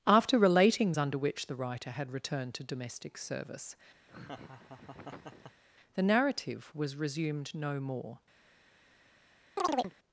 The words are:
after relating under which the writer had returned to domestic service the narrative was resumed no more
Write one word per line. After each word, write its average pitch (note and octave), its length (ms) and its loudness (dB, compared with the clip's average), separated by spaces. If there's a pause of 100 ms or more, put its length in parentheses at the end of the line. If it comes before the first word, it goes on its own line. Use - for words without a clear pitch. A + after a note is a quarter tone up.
after A3+ 320 6
relating F#3+ 560 6
under C#3+ 220 0
which C#3 280 -2
the C3+ 100 -8
writer B2 340 -6
had C3 200 -6
returned B2+ 440 -6
to C#3 100 -10
domestic B2+ 540 -10
service - 580 -10 (2250)
the F#3 80 2
narrative G#3 720 0
was D3 220 -4
resumed D3 580 -4
no D3 280 -4
more B2 400 -8 (1900)